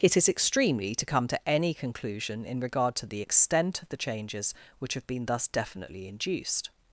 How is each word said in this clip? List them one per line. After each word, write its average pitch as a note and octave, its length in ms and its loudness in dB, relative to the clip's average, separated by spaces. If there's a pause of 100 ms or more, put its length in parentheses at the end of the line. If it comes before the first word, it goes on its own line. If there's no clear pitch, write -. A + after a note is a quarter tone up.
It F#3+ 160 6
is E3+ 100 6
extremely C3+ 680 2
to - 100 -2
come B2 220 2
to C3+ 200 -2
any D#3 280 2
conclusion A2 680 -6
in B2+ 160 -4
regard B2 360 0
to - 100 -4
the G#2 160 -6
extent E3 640 2
of - 60 -20
the - 80 -6
changes G#2+ 580 -6 (240)
which B2+ 140 -6
have B2+ 160 -6
been B2+ 160 -2
thus A#2+ 240 0
definitely F#2+ 580 -6
induced. - 600 -4 (240)